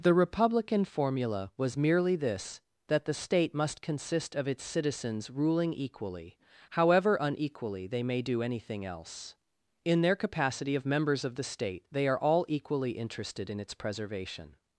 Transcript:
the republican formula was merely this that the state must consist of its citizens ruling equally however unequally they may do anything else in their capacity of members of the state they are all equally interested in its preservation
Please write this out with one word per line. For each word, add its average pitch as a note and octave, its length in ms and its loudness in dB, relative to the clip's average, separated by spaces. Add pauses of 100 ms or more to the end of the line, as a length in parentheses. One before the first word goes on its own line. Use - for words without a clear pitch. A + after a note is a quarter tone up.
the F3 140 6
republican G#3+ 680 4
formula B2 720 0
was C3 200 0
merely F3 380 4
this A#2+ 440 -4 (280)
that D3+ 180 2
the D3+ 80 -2
state E3+ 400 0
must D3+ 300 -2
consist D#3 500 -4
of C#3 140 -2
its C3+ 160 -4
citizens B2 680 -4
ruling D#3+ 460 0
equally F#2 640 -8 (300)
however F3+ 500 6
unequally B2+ 640 -4
they A#2+ 160 -2
may B2 200 0
do A#2+ 200 0
anything A#2 440 -4
else - 500 -10 (480)
in E3+ 160 4
their F3 160 4
capacity D#3 580 -2
of C3+ 120 -2
members C#3+ 400 0
of B2 100 -4
the C3+ 80 -6
state F#2+ 480 -6
they C#3 160 0
are C3 100 2
all E3 300 2
equally C#3 440 -2
interested A2 580 -6
in G#2 100 -6
its G2+ 140 -10
preservation G2 840 -8 (220)